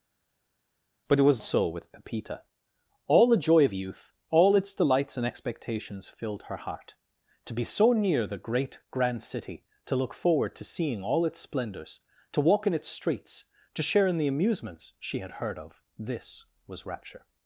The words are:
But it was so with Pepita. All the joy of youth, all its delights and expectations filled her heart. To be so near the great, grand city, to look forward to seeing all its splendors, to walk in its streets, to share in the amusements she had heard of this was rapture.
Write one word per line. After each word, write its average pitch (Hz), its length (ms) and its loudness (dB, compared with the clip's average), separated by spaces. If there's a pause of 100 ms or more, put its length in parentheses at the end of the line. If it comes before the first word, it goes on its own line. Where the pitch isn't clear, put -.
(1080)
But 139 120 4
it 139 40 6
was 139 200 6
so 101 260 2
with 82 240 -8
Pepita. - 500 -8 (640)
All 190 220 6
the 240 80 6
joy 156 280 6
of 107 100 2
youth, 95 380 -8 (180)
all 190 260 6
its 196 180 0
delights 139 420 0
and 120 100 -2
expectations 110 840 -6
filled 107 340 -8
her 98 120 -8
heart. - 400 -10 (500)
To 120 80 -8
be 117 100 -2
so 220 280 4
near 185 340 2
the 95 120 -6
great, 127 420 -4 (100)
grand 123 320 0
city, - 420 -8 (220)
to 135 100 0
look 127 180 -2
forward 143 420 0
to - 80 -8
seeing 135 380 -2
all 143 240 0
its 160 140 -4
splendors, 101 600 -6 (320)
to - 80 0
walk 185 260 4
in 185 80 2
its 156 140 -4
streets, - 580 -4 (280)
to - 80 -2
share 196 260 4
in 175 100 0
the 151 100 0
amusements 139 720 -2
she - 220 -6
had 95 120 -10
heard 107 260 -6
of 80 240 -16 (160)
this 113 480 -8 (200)
was 92 200 -12
rapture. - 400 -12 (200)